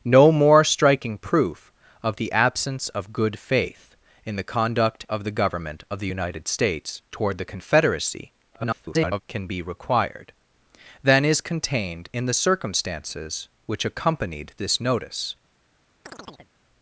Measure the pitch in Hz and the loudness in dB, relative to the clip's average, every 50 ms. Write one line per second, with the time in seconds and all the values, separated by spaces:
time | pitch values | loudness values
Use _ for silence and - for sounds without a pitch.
0 | _ 120 123 131 143 160 165 151 147 147 151 151 156 - - - 151 139 143 131 | _ 8 8 10 10 10 8 6 6 8 8 8 8 6 2 4 4 4 4 4
1 | - 117 107 101 - - - 160 123 87 76 - _ _ _ _ _ _ _ _ | -2 -8 -8 -8 -6 0 2 2 2 0 -2 -10 _ _ _ _ _ _ _ _
2 | - 113 104 - 113 - - 110 117 127 - - - 139 135 131 - - - 104 | -4 -4 -2 -2 -6 0 2 4 4 4 2 -2 -6 -6 -6 -8 -8 -6 -6 -6
3 | 92 - 113 - 110 107 104 - - - 131 123 95 87 - - - _ _ _ | -8 -6 -2 -2 -2 -2 -2 -6 -4 0 0 0 0 -2 -6 -18 -20 _ _ _
4 | _ _ _ _ _ 110 104 98 92 - - 120 110 117 117 117 113 110 - _ | _ _ _ _ _ -8 -6 -6 -8 -4 -2 0 0 0 2 2 0 0 0 _
5 | - - 107 104 101 107 104 110 104 95 - 85 82 76 73 - - _ 104 95 | -8 -6 -6 -4 -4 -4 -2 0 -2 0 -2 -4 -6 -8 -10 -12 -10 _ -8 -6
6 | 104 95 92 92 90 87 90 78 - - - - 123 104 82 73 _ - - - | -6 -6 -4 -4 -6 -6 -6 -8 -8 -8 -2 0 0 0 0 -4 _ -12 -14 -14
7 | _ _ - - 110 98 98 90 95 - - 95 - - - 156 156 131 90 78 | _ _ -8 -4 -4 -4 -4 -4 -8 -10 -10 -14 -4 2 4 4 4 4 0 -2
8 | - - - - - - _ _ _ _ _ - 120 117 - _ _ - - 160 | -4 -6 -8 -10 -16 -18 _ _ _ _ _ -8 -6 -6 -6 _ _ -4 -2 -2
9 | 156 - 104 98 _ - - 110 95 90 92 90 82 90 85 _ - - 127 117 | 0 0 -2 -6 _ -8 -8 -8 -6 -6 -6 -6 -6 -8 -10 _ -4 -2 0 0
10 | 98 - - - - - _ _ _ _ _ _ _ _ _ _ - - - - | 0 -2 -6 -14 -20 -20 _ _ _ _ _ _ _ _ _ _ -20 -20 -20 -2
11 | - 135 135 135 143 151 156 - _ - 170 160 - - 139 120 101 87 85 85 | 2 4 4 4 4 2 0 0 _ -6 -6 -6 -4 -4 -4 -4 -4 -4 -8 -12
12 | 87 - - 120 127 123 120 - - 185 185 180 - 107 92 - - 95 85 78 | -12 -8 -6 -4 -4 -2 -2 0 2 0 0 0 -2 -4 -4 -4 -4 -4 -8 -8
13 | 76 - - 82 80 78 - - - _ _ _ _ - 110 - - 110 - - | -10 -12 -12 -10 -10 -10 -10 -12 -14 _ _ _ _ -8 -6 -4 -4 -6 -6 0
14 | - 165 160 - - 92 80 73 73 - _ _ 101 90 - - 113 123 127 - | 0 0 0 0 -4 -6 -6 -10 -12 -14 _ _ -4 -4 -2 -2 0 0 0 -2
15 | - - - - - - - _ _ _ _ _ _ _ _ _ _ _ _ _ | -4 -8 -10 -10 -10 -10 -12 _ _ _ _ _ _ _ _ _ _ _ _ _
16 | _ - - - 202 - 151 - 143 _ _ _ _ _ _ _ | _ -20 -20 -18 -18 -18 -20 -20 -20 _ _ _ _ _ _ _